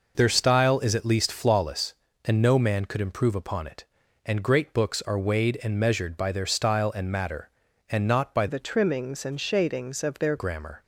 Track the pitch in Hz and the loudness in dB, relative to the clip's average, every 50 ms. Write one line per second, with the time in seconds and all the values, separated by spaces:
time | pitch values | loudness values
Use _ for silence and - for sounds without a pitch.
0 | _ _ _ - 120 113 - - - 127 127 127 131 131 135 127 - 113 101 117 | _ _ _ 2 2 4 4 2 4 4 4 6 4 4 2 2 0 0 0 0
1 | - 117 113 110 - - - - - 120 107 101 87 73 - - - - - _ | 2 0 0 2 0 -2 -6 0 2 4 4 4 2 -2 -4 -6 -6 -8 -8 _
2 | _ _ _ _ _ - 113 110 113 120 131 131 120 110 101 101 101 - - 104 | _ _ _ _ _ 0 2 4 4 4 4 4 4 2 0 -2 -4 -4 -4 -4
3 | 101 95 - - 123 120 98 98 - - 104 90 78 76 - - - _ _ _ | -4 -4 -2 0 0 0 0 -2 -6 -6 -8 -6 -8 -10 -14 -16 -20 _ _ _
4 | _ _ _ _ _ - 107 107 98 127 131 151 151 _ _ 117 110 101 - - | _ _ _ _ _ -2 -2 -2 2 2 2 2 2 _ _ 0 0 0 -2 -8
5 | - - 104 101 95 104 107 110 113 120 117 - - 110 104 104 107 117 113 - | -4 -4 -4 -2 0 0 2 2 2 0 -2 -2 -4 -4 0 2 2 2 2 0
6 | 90 82 82 - 95 98 92 98 95 - - - - 113 107 107 107 107 - 101 | -4 -6 -4 -4 -4 -2 -2 -2 -4 -4 -2 0 0 0 2 2 0 0 -2 -4
7 | 92 92 98 98 95 90 78 76 - _ _ _ _ _ _ _ _ _ 113 107 | -4 -4 -4 -4 -4 -4 -6 -10 -12 _ _ _ _ _ _ _ _ _ -2 0
8 | 104 107 120 127 139 - _ 117 107 98 - 135 - - - 226 208 180 143 131 | 2 2 2 0 0 0 _ 0 0 0 -2 -6 -8 -2 0 0 2 2 0 -2
9 | 127 127 139 - - 135 139 143 - - 220 202 180 151 - 127 123 127 135 - | -4 -8 -8 -8 -6 -6 -6 -6 -4 -2 0 0 0 0 -2 -6 -6 -8 -8 -4
10 | - 151 139 - 156 151 151 147 - 92 82 78 76 80 80 - _ | -6 -6 -4 -2 -2 -2 0 -2 -2 -4 -4 -4 -8 -12 -14 -16 _